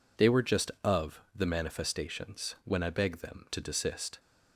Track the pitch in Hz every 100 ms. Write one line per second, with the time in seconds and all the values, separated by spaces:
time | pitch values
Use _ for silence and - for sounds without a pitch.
0 | _ - 110 127 117 101 - - 110 92
1 | 78 - _ 98 90 85 80 - 80 -
2 | 76 - - 95 - - - 92 85 82
3 | 101 82 - - - - 90 - - -
4 | - - _ _ _